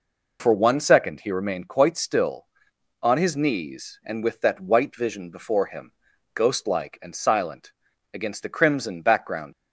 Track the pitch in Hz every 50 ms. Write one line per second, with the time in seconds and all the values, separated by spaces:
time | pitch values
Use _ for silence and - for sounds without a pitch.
0 | _ _ _ _ _ _ _ _ - 120 110 98 110 117 127 147 - - 165 135
1 | - 92 78 73 - 107 95 92 98 101 95 92 90 - - 135 139 165 165 -
2 | - - - 120 92 73 65 62 _ _ _ _ _ _ _ _ _ _ _ _
3 | - 127 156 156 180 175 143 139 151 147 117 92 80 69 65 62 - - - _
4 | _ - 110 113 107 113 - _ - 110 98 - 190 180 - - 143 143 - -
5 | 120 113 98 101 90 87 82 90 - - 110 101 95 - 87 76 65 73 _ _
6 | _ _ _ _ _ _ _ - 110 127 131 - - 104 92 82 71 73 - _
7 | - 87 85 - - - 110 104 92 80 71 - - - _ _ _ _ _ _
8 | _ _ - 95 - 104 98 - - 104 - - 165 151 143 135 120 110 90 82
9 | 82 113 110 101 - - 92 80 76 73 - _ _ _